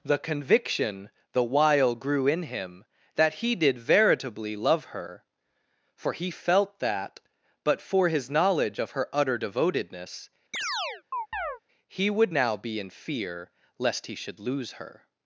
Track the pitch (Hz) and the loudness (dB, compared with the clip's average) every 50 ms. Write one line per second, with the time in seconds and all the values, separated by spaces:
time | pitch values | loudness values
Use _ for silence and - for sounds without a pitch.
0 | _ 135 143 139 - 160 156 147 139 127 202 247 - - - - 131 110 98 98 | _ 0 0 0 0 -4 -4 -4 2 4 4 4 4 -2 -2 -2 -2 -2 -2 -6
1 | 98 113 _ _ _ _ _ 127 123 117 131 143 156 151 151 143 135 123 120 117 | -12 -16 _ _ _ _ _ 0 0 2 4 4 4 6 6 6 4 4 2 0
2 | 127 143 143 139 131 135 156 180 175 120 123 107 95 90 90 90 107 _ _ _ | -2 -2 0 2 2 2 0 0 -4 -6 -6 -6 -6 -6 -10 -18 -20 _ _ _
3 | _ _ _ - 156 156 - - 226 240 240 180 160 139 127 120 117 123 165 202 | _ _ _ 2 2 2 2 -2 -2 -2 0 4 2 2 2 0 2 4 4 6
4 | 220 202 160 131 - 123 104 113 110 107 107 104 110 135 160 160 143 - - 98 | 6 4 4 2 0 -8 -6 -6 -6 -4 -4 0 2 2 2 2 0 -10 -10 -10
5 | 87 90 90 - _ _ _ _ _ _ _ _ _ _ _ _ _ _ _ _ | -10 -10 -12 -16 _ _ _ _ _ _ _ _ _ _ _ _ _ _ _ _
6 | - 143 - - 170 185 156 - - - 175 196 202 196 _ _ 131 117 104 98 | -4 -4 -2 -2 -6 -6 -6 -4 0 4 4 4 4 2 _ _ -2 -2 -2 -2
7 | 98 - _ - _ _ _ _ _ _ _ _ _ 147 143 - - - - 190 | -6 -8 _ -20 _ _ _ _ _ _ _ _ _ 0 0 0 -2 0 2 4
8 | 185 170 160 147 120 123 143 151 175 196 185 156 123 107 101 - 117 - - - | 4 4 2 0 -2 0 0 2 2 4 2 2 0 0 0 -4 -4 -4 -2 -4
9 | - - - 147 147 135 123 113 110 104 98 127 151 180 160 127 101 87 92 90 | -4 0 0 0 2 2 0 -2 -2 -2 0 0 0 2 0 -2 -4 -4 -8 -12
10 | 90 - - - - _ _ _ _ _ - 1077 - 1077 1047 906 719 587 466 - | -12 -12 -14 -16 -18 _ _ _ _ _ -10 -8 -6 -6 -4 -4 -6 -6 -8 -12
11 | _ _ 1017 988 880 831 932 807 679 605 523 453 _ _ _ _ _ _ - - | _ _ -8 -8 -6 _ -8 -6 -6 -6 -8 -10 _ _ _ _ _ _ -4 -2
12 | 190 208 208 208 226 190 170 147 127 120 107 101 107 117 110 107 98 95 - - | -2 0 2 2 0 2 2 0 2 0 0 -4 -6 -6 -6 -6 -6 -8 -14 -14
13 | - - 151 123 101 90 87 87 87 _ _ _ _ _ _ _ 123 120 107 - | -10 -6 -4 -4 -4 -6 -6 -10 -12 _ _ _ _ _ _ _ -2 -2 -2 -2
14 | - - 104 - - - 92 98 101 123 135 143 123 - - - 82 - - - | -10 -10 -12 -10 -10 -12 -12 -8 -6 -4 -4 -4 -6 -8 -10 -14 -14 -14 -16 -20
15 | _ _ _ _ _ | _ _ _ _ _